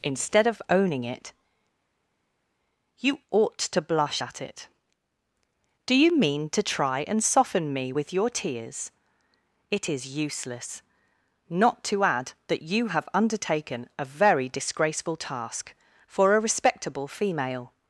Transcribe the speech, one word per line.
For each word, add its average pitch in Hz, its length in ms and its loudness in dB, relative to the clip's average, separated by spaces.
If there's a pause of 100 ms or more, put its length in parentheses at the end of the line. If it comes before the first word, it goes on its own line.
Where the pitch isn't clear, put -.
Instead 208 440 2
of 226 220 -2
owning 175 340 4
it, - 280 -8 (1700)
you 269 200 0 (120)
ought 208 280 2
to - 220 -2
blush 151 420 0
at - 220 -8
it. - 260 -14 (1160)
Do 254 80 2
you 330 220 6
mean 151 340 2
to - 120 0
try 139 440 -2
and 220 160 0
soften 175 500 2
me 131 200 -4
with 143 240 -4
your 202 160 0
tears? 127 640 -8 (760)
It 202 200 -2
is 135 280 -4
useless, 135 680 -8 (680)
not 196 340 2
to 196 200 0
add 131 280 0 (160)
that 165 140 0
you 208 260 0
have 165 260 -2
undertaken 165 840 -2
a 143 60 -6
very 143 440 4
disgraceful 156 680 -4
task - 580 -10 (320)
for 196 300 4
a 220 40 4
respectable 156 680 -2
female." 131 640 -4 (180)